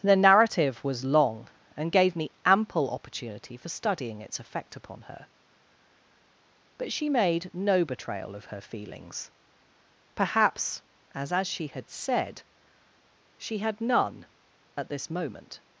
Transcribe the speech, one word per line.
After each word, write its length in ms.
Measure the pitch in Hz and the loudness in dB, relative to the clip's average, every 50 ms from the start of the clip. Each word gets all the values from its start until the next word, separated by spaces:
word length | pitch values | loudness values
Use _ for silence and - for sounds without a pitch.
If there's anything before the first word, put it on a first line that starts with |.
| - | 6
The 120 | 196 196 | 6 6
narrative 680 | 190 196 196 190 208 226 220 - 185 151 135 123 - - | 8 8 8 10 8 8 6 4 2 2 2 2 -2 -4
was 220 | 139 131 120 127 | -2 -2 -2 0
long, 420 | 131 143 156 143 117 110 110 117 - _ _ _ _ _ | 4 6 6 6 4 0 -6 -14 -18 _ _ _ _ _
and 140 | - 156 170 | -6 -4 2
gave 240 | 165 196 185 185 170 | 4 4 4 4 2
me 160 | 175 156 151 _ _ _ | -2 -6 -6 _ _ _
ample 460 | 185 190 208 220 - - 175 143 - | 4 4 4 4 0 0 0 0 0
opportunity 640 | 123 127 - - - - 123 117 104 107 - - 117 | -2 -6 -10 -12 -12 -10 -10 -8 -10 -12 -12 -14 -16
for 140 | 120 - 165 | -12 -12 -12
studying 500 | - - - 214 190 - 135 117 107 107 | -12 -4 -2 -2 -2 -2 -4 -8 -8 -10
its 200 | 104 - - - | -12 -12 -12 -12
effect 360 | 123 - - 170 - _ - | -12 -8 -10 -10 -10 _ -16
upon 260 | - - - 101 135 | -16 -14 -14 -16 -16
her. 260 | 113 - - - - _ _ _ _ _ _ _ _ _ _ _ _ _ _ _ _ _ _ _ _ _ _ _ _ _ _ _ _ _ _ - | -14 -16 -16 -16 -16 _ _ _ _ _ _ _ _ _ _ _ _ _ _ _ _ _ _ _ _ _ _ _ _ _ _ _ _ _ _ -10
But 120 | - - | -8 -6
she 160 | - - 302 | -4 -4 -2
made 440 | 302 285 247 202 175 170 170 - - - | 0 2 2 4 4 2 0 -2 -6 -8
no 320 | 175 196 208 190 185 170 | -2 2 2 4 4 2
betrayal 480 | 151 127 - - - 107 98 - 101 101 | 0 -2 -8 -6 -6 -6 -6 -6 -8 -10
of 120 | 101 - | -12 -12
her 160 | - 110 101 | -12 -12 -12
feelings; 680 | - - - 104 104 - - 92 87 87 85 - - - _ _ _ _ _ _ _ _ _ _ _ _ _ _ _ _ _ | -10 -10 -10 -10 -10 -10 -12 -14 -14 -12 -12 -12 -12 -14 _ _ _ _ _ _ _ _ _ _ _ _ _ _ _ _ _
perhaps, 680 | - 202 180 - 226 220 185 - - - - - - _ _ _ _ _ _ - | -2 -2 0 4 4 2 2 2 -2 -8 -8 -8 -10 _ _ _ _ _ _ -8
as 180 | 143 139 143 | -6 -4 -2
as 140 | 175 185 196 | -2 -2 -2
she 220 | - - - 160 | -2 -6 -6 -8
had 200 | 139 - 139 117 | -6 -6 -10 -12
said, 540 | - - - - - 254 196 113 98 - - - _ _ _ _ _ _ _ _ _ _ _ _ _ _ _ _ _ _ | -12 -14 -10 -4 0 0 0 0 -2 -8 -16 -20 _ _ _ _ _ _ _ _ _ _ _ _ _ _ _ _ _ _
she 220 | _ - - 226 202 | _ -8 -6 -4 -2
had 200 | 208 220 214 _ | -2 -2 -2 _
none 460 | 226 240 254 208 131 101 98 101 98 _ _ _ _ _ _ _ _ _ _ | -2 2 2 2 2 0 -4 -12 -20 _ _ _ _ _ _ _ _ _ _
at 140 | - 139 - | -8 -6 -6
this 180 | 147 135 - | -6 -8 -6
moment. 520 | - 160 175 175 131 98 85 78 - - - _ _ _ _ | -6 -4 -4 -4 -4 -6 -12 -16 -18 -20 -20 _ _ _ _